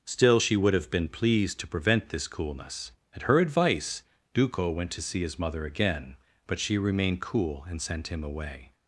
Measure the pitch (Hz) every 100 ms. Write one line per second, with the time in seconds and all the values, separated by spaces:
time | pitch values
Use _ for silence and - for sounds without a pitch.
0 | - - 123 117 - 104 101 95 - 92
1 | 82 - 117 113 95 - 82 85 78 113
2 | 110 82 - - 78 67 - - - _
3 | _ - - 147 175 156 175 95 - -
4 | _ _ _ - 131 110 87 82 87 -
5 | 82 98 85 - 82 80 76 73 104 76
6 | 65 65 _ _ - 92 - 104 101 98
7 | 95 90 - 123 82 71 80 82 - 85
8 | 80 82 73 73 76 67 65 _